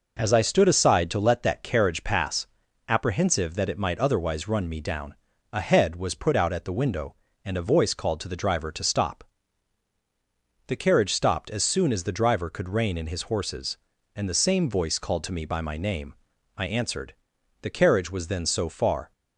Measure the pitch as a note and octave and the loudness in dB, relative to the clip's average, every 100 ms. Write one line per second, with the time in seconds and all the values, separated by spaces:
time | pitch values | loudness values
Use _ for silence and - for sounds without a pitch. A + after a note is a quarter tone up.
0 | _ - A2+ A2+ G#2+ - G3 - D3 G2 | _ -4 4 4 4 4 4 6 6 4
1 | E2+ G#2 G#2 A#2+ - - - A#2+ G2 E2 | 2 2 2 2 0 -4 0 2 2 0
2 | - G2+ D2 - - _ _ _ - A2+ | 0 0 0 -4 -8 _ _ _ -2 0
3 | B2 G2 F#3 - E2+ F2+ G2 G2 F#2+ E2+ | 0 0 0 0 -2 -2 -2 -2 -2 0
4 | C#3 A2 E2 D#2 F#2+ G#2+ E2+ D#2+ D2+ D2+ | 0 0 0 -4 -2 -4 -2 -6 -6 -6
5 | D2 - _ _ _ G#2+ - F3+ F#2 E2+ | -8 -16 _ _ _ -8 2 4 4 -2
6 | F#2 - - C3+ E2+ F2 - F#2 C#3 E2+ | -6 -2 0 2 0 -2 -4 -2 -2 -2
7 | C#2 _ _ _ G2+ F#2 F2 E3 G#2+ - | -8 _ _ _ -6 -6 2 2 2 0
8 | F#2+ D#2+ F2+ F2 G2+ E2+ D#2+ - F2 - | -2 -2 -6 -4 -2 -2 -4 -6 -2 -2
9 | F2 - - _ _ _ _ _ _ _ | -2 -6 -20 _ _ _ _ _ _ _
10 | _ _ _ _ _ _ - B2 F#3 E3 | _ _ _ _ _ _ -8 -2 4 4
11 | G2 - B2+ D#2+ - G#2+ - F#3+ E3+ G#2 | 4 2 2 0 -4 -4 -2 0 2 0
12 | F2+ F2+ A2+ G#2+ E2+ - F#2 G#2+ A2+ E2+ | -2 0 2 2 -2 -6 -4 -2 0 -2
13 | D#2+ F2 - G#2+ F2+ C2+ C2+ - _ _ | -4 -6 -4 -4 -4 -8 -10 -10 _ _
14 | _ G2+ G2 F2+ - F#3+ D#3 G2 E2 - | _ -8 -4 0 2 2 2 2 0 -2
15 | - F2 - F2 D#2+ E2 D#2 D#2 G2+ E2+ | -2 -2 -2 -6 -4 -4 -4 -4 -4 -4
16 | C#2+ - _ _ _ - F2+ A2 A#2+ - | -8 -16 _ _ _ -8 -4 -2 -4 -6
17 | C2+ - _ _ _ _ - - F3 G#2+ | -10 -16 _ _ _ _ -10 2 4 4
18 | F2 F#2+ E2 F#2 E2 - E2 - A2 D2+ | 0 -6 -4 -2 -2 -2 -4 0 0 0
19 | - _ _ | -6 _ _